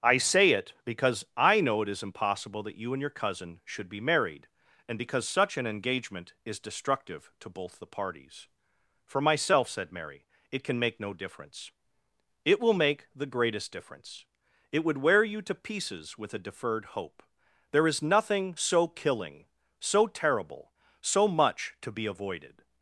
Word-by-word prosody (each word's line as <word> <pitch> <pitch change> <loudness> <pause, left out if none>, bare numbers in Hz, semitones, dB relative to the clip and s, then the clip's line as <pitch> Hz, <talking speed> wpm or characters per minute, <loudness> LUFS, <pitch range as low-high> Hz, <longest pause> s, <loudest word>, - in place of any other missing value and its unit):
I 120 +2 +7
say 185 +9 +7
it - - +1
because 120 -3 0
I 210 +1 +7
know 105 0 +1
it 100 - -6
is 100 - -6
impossible 100 +2 -4
that 105 - -11
you 120 +3 -7
and 135 - -3
your 145 +1 -4
cousin 90 -8 -6
should 105 - -9
be 105 +3 -11
married, - - +1 0.4
and 120 -2 -7
because 120 +1 -3
such 195 -3 +2
an 130 - -2
engagement 110 -4 -4
is - - -7
destructive - - -5
to - - -15
both 95 -1 -12
the - - -17
parties." 65 -1 -9 0.6
"For 135 - -3
myself," 150 +1 +4
said - - -7
Mary, - - -12 0.3
"it 135 0 -5
can 120 - -2
make 115 -2 -1
no 100 0 -6
difference." 90 - -12 0.7
"It 205 - +5
will 230 -1 +6
make 145 -7 +2
the 145 +1 -6
greatest 120 -6 -2
difference. - - -14 0.5
It 155 +3 0
would 155 -3 +1
wear 180 +10 +7
you 215 -1 -3
to 195 - -5
pieces 105 - -8
with - - -12
a - - -8
deferred 110 -2 -5
hope. - - -9 0.5
There 155 +2 +5
is 155 -1 +1
nothing 195 +1 +2
so 170 +1 +3
killing, 110 - -4 0.3
so 210 +2 +4
terrible, - - -2 0.3
so 200 +2 +4
much 160 -6 +1
to - - -8
be 110 +1 -6
avoided. 100 -1 -8
130 Hz, 170 wpm, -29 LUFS, 105-170 Hz, 0.7 s, I